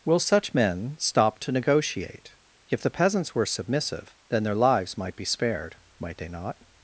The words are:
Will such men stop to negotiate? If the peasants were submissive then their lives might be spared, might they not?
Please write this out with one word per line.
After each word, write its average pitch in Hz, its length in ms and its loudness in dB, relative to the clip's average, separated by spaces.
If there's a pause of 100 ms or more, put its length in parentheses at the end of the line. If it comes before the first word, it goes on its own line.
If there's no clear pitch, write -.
Will 165 160 4
such - 360 2
men 107 420 2
stop - 420 2
to - 120 -6
negotiate? 131 840 -2 (360)
If 131 100 0
the 135 80 0
peasants 190 460 0
were 113 100 2
submissive - 720 -6 (140)
then 113 120 2
their 107 140 0
lives 113 420 2
might 92 180 -8
be 95 100 -10
spared, 90 500 -4 (240)
might 85 180 -8
they 85 140 -10
not? 87 320 -10 (220)